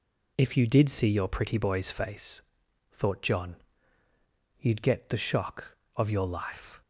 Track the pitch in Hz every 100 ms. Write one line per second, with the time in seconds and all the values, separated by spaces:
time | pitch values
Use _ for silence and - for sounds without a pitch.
0 | _ _ _ - 131 - 117 135 147 -
1 | 113 104 95 - 107 110 101 95 92 -
2 | 98 104 - - _ _ _ _ _ -
3 | 104 90 - 98 87 85 _ _ _ _
4 | _ _ _ _ _ _ 123 110 - 110
5 | - 113 - 117 - - - _ _ -
6 | 107 101 92 85 - - - -